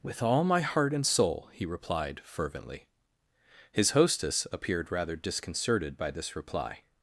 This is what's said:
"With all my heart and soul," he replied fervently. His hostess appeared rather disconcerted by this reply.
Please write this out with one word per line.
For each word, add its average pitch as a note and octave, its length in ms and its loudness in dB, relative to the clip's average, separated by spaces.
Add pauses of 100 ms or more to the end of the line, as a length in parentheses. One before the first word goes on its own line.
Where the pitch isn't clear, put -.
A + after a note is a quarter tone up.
"With - 200 -6
all B2+ 200 4
my F3+ 180 4
heart C#3+ 320 2
and C#3+ 120 0
soul," - 500 2
he - 120 -6
replied D#2+ 560 -4
fervently. C#2 680 -8 (840)
His G#2 200 4
hostess - 600 4
appeared F2 380 -2
rather E2+ 260 -2
disconcerted E2+ 800 -2
by D2+ 140 -4
this D2+ 240 -8
reply. C#2 480 -6 (200)